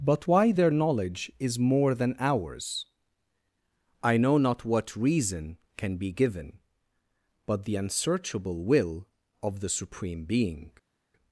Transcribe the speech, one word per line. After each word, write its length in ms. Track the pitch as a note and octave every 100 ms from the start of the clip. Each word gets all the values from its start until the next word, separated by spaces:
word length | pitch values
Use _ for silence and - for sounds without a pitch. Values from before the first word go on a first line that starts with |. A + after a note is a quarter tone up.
But 240 | C#3+ D3+ -
why 280 | F3+ A3+
their 180 | F3+ E3+
knowledge 600 | D3+ D#3 B2 F#2 F2 - _
is 180 | C3 A#2+
more 360 | B2 C3+ C#3 A#2+
than 200 | B2 B2+
ours 680 | C3+ C3 D#2 - - - - _ _ _ _ _ _ _ _ _ _ _
I 120 | A#2+ A#2
know 220 | B2+ D3
not 260 | C3 A#2+
what 320 | A#2 A2+ - G#2+
reason 640 | B2+ E3 G#2+ F2 D#2 E2 _ -
can 200 | G2+ F2+
be 160 | G2
given 480 | F2 B2+ F2+ D2 - _ _ _ _ _ _ _ _ -
but 160 | G#2
the 120 | G#2 G2+
unsearchable 880 | G2 - - F3+ - A2 F#2+ E2+
will 440 | F2+ C#3+ F2 D#2+ - _ _ _
of 180 | G#2+ G2
the 100 | G2
Supreme 540 | - F#2+ - F#2 E2
Being." 480 | D#2+ A#2+ G2+ D2+ D2+ _ _ _ _ _ _